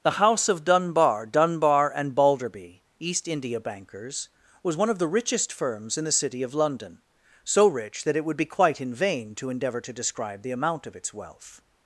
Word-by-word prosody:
The 200 - +2
house 220 +1 +5
of 170 -7 0
Dunbar, 165 -11 +4
Dunbar, 150 +1 +4
and 140 -2 -5
Balderby, 120 -11 +1 0.2
East 175 +2 -3
India 130 -8 -4
bankers, 110 +7 -9 0.3
was 175 -3 -1
one 210 +6 +1
of 230 - 0
the 175 -2 0
richest 235 - 0
firms 110 0 -4
in 155 0 -4
the 155 -2 +4
city 130 -3 -4
of 130 +1 -5
London, 150 -4 -2 0.4
so 205 +1 +6
rich 110 - -4
that 150 -1 +1
it 155 0 -1
would 160 -2 -4
be 160 +3 -3
quite 155 -7 +4
in 125 -2 -6
vain 115 - -2
to 130 +4 -7
endeavour 125 -1 -4
to 125 - -11
describe 105 -4 -5
the 125 +2 -6
amount 160 +3 -2
of - - -15
its - - -7
wealth. - - -16
145 Hz, 195 wpm, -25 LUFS, 125-170 Hz, 0.4 s, so